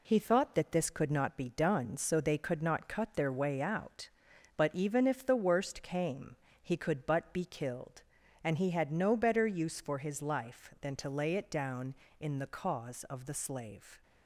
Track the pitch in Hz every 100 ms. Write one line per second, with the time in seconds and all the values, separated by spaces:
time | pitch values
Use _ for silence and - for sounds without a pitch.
0 | - 220 - 240 294 - 151 165 - -
1 | 151 147 139 - 127 - 160 196 117 -
2 | - 160 151 151 - 160 165 156 - -
3 | 226 - 139 131 143 135 156 214 - -
4 | - _ _ - - - 151 180 196 240
5 | 262 262 - 254 185 175 196 - - 180
6 | 175 139 - - _ _ - 175 - 147
7 | - 165 - 180 175 - 139 123 - -
8 | _ _ _ _ 160 160 185 170 147 160
9 | 190 233 226 226 220 180 160 - - 139
10 | 147 143 147 147 113 - - - 139 135
11 | 143 143 151 170 - 156 135 127 131 -
12 | - _ 151 139 135 - 190 135 117 123
13 | - 127 127 143 - 131 113 98 - -
14 | _ _